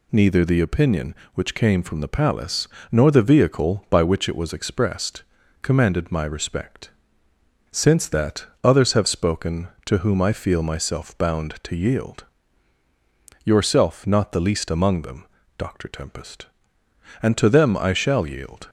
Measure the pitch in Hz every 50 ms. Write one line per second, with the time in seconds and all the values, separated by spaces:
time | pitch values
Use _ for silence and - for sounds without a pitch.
0 | _ _ - 110 101 98 87 90 87 80 87 85 82 78 - - 151 139 104 76
1 | 65 69 - - - _ _ - 90 - - - 123 110 98 90 87 - 87 78
2 | 73 - - - 147 143 69 53 - - - - - - - - - _ - 117
3 | 127 156 147 131 101 104 147 151 101 80 - - 76 82 98 104 _ _ - 87
4 | 82 85 98 - - - - - 85 78 - - - - - - 123 92 - -
5 | - - _ - - _ _ _ _ _ _ _ - - 131 135 127 101 87 90
6 | 85 - 90 80 78 76 78 76 - - - 69 - - _ - - - _ _
7 | _ _ _ _ _ _ _ _ _ _ _ _ _ _ - - - 147 160 165
8 | - - - 76 76 73 - - - - _ _ - 120 135 139 127 - - 120
9 | 92 - - - - 85 80 - - 85 85 85 87 - _ _ _ - 110 92
10 | 85 107 98 95 92 101 110 - - 98 90 82 80 80 80 80 - - 85 73
11 | - - - _ 90 85 80 80 80 78 - - - - 87 85 90 117 135 101
12 | 58 - - - - _ _ _ _ _ _ _ _ _ _ _ _ _ _ _
13 | _ _ _ _ _ - _ _ _ 110 107 104 95 - - 143 104 82 - -
14 | - 98 98 104 101 - - 87 85 98 107 - - - 82 82 92 101 95 85
15 | 71 62 64 78 - _ _ _ _ _ _ - - - - _ - - - -
16 | 69 65 _ - - - - _ - _ _ _ _ _ _ _ _ _ _ _
17 | _ - - - - 110 110 - - 107 107 151 160 127 98 - - 95 92 -
18 | - 139 139 123 85 71 67 65 67 58 58 - - -